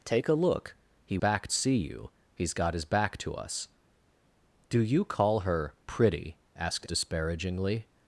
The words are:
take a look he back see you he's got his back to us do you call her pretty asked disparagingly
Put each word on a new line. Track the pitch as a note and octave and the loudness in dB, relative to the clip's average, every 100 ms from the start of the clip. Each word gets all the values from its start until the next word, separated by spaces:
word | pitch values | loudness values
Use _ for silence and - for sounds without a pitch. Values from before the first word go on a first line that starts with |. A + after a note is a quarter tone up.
take | - A#2 C#3 | 2 0 2
a | |
look | D#3 F3 - - - _ _ | 2 4 2 -4 -20 _ _
he | _ F#2+ | _ 0
back | G#2 G#2 - | 2 0 -2
see | - C3+ B2+ | -2 2 0
you | E2 - - _ _ | 0 -8 -14 _ _
he's | - F2 | -6 -4
got | - E2+ | 0 0
his | E2+ D#2+ | -2 0
back | G#2 G#2 - | 0 0 -4
to | - | -8
us | - G1+ - - _ _ _ _ _ _ _ _ _ _ | -8 -8 -10 -10 _ _ _ _ _ _ _ _ _ _
do | A#2+ | 2
you | A2 D3 | 4 2
call | G3+ - G#2 G#2+ | 0 2 4 4
her | F#2 E2+ D2 _ - | 2 0 -2 _ -12
pretty | - A2+ D#2 D#2+ - _ - | 4 4 4 -8 -16 _ -6
asked | E2+ - | -6 -6
disparagingly | - - - E2+ D#2+ E2 F#2 F2+ F#2+ A2+ - _ | -4 -4 -2 -2 -2 -2 -4 -2 -2 -2 -6 _